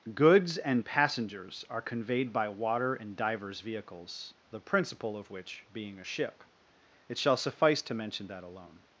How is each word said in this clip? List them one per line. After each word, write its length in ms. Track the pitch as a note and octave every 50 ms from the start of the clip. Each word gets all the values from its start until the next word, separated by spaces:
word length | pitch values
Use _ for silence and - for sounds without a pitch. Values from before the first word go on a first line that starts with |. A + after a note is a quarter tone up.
| _ A2+ G#2+
Goods 420 | C3 D3 D#3+ F3+ G3+ F3+ E3+ D#3+
and 260 | - - C#3+ B2+ A#2+ A2
passengers 800 | - - C#3+ D3 C#3+ - C3 A2+ G2+ G2+ G2 F#2 F#2+ - - - -
are 120 | A#2+ A2+
conveyed 520 | - - B2 A#2 A2 G#2+ B2 B2 C3 A#2+ G#2
by 160 | A#2+ G#2+ G#2
water 460 | G2+ G2 A2+ A2 A2+ A#2+ B2 C3 C3
in 180 | - A2+ G#2 G2
divers 480 | F2+ A2+ G#2+ A2+ G#2 G2+ G2 G2 -
vehicles, 720 | G2 A2+ A2 G#2+ G2 - F#2+ F2 F2 F2+ - - - - - _ _ _
the 100 | - A2
principal 560 | _ - - G3 - - - - - A2 G#2
of 140 | G#2 G2 -
which 380 | G2 F#2 F#2 - - - - _
being 280 | G2 A2 G#2+ G2+ G2 F#2+
a 40 | F#2
ship, 400 | - - - C#3 - - _ - _ _ _ _ _ _ _ _ _ _ _ _
it 120 | - A#2+ -
shall 180 | - D3 C3
suffice 460 | - - C#3+ - - D#3 D#3 D3+ - -
to 100 | - B2
mention 320 | A2+ A2 G#2+ - - G2+
that 180 | F#2 G2 F#2 F2+
alone. 360 | F2 F2+ F#2+ F2 E2 D#2+ F2+ _ _ _ _